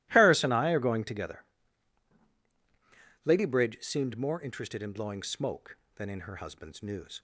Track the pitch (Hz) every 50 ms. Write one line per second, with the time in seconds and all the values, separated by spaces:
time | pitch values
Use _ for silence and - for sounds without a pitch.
0 | _ _ - 233 220 185 156 - - 135 123 113 135 165 170 143 123 123 113 113
1 | 107 - 113 101 92 80 80 - _ _ _ _ _ _ _ _ _ _ _ _
2 | _ _ _ _ _ _ _ _ _ _ _ _ _ _ _ _ _ _ - -
3 | - - _ _ _ 147 170 185 214 151 123 127 120 113 113 - - - - 151
4 | 135 127 113 113 131 147 160 170 147 131 - - 120 - - 104 104 104 98 107
5 | 107 104 101 98 92 - - - 131 127 80 - _ - - _ _ _ _ -
6 | 104 101 98 92 85 - 95 90 90 90 - _ 82 80 80 - - 101 101 92
7 | 82 - - -